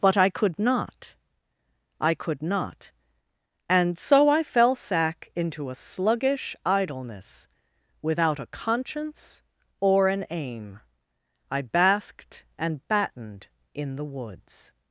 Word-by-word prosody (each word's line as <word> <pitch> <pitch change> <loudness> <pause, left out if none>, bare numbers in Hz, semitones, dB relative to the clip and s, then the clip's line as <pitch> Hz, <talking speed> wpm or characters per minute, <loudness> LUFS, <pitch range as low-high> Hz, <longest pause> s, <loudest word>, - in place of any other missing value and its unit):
But 195 0 +5
I 185 0 +7
could 195 -2 -1
not 245 +4 -1 0.9
I 160 +1 +3
could 155 -4 -5
not; 185 +4 -4 0.8
and 175 -1 +4
so 285 - +6
I 300 +2 +5
fell 250 -4 +4
sack 165 -8 -1
into 160 -5 -4
a 130 - -7
sluggish 235 - 0
idleness, 130 - -3 0.5
'without 160 -1 +1
a 130 - -8
conscience 300 +7 -4 0.4
or 195 0 +5
an 195 0 -2
aim.' 115 - -7 0.7
I 140 - -1
'basked 185 - +1
and 160 -4 -4
battened 120 - -2 0.3
in 140 -2 -6
the 150 - -5
woods.'" 125 -9 -11
175 Hz, 115 wpm, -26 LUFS, 140-205 Hz, 0.9 s, I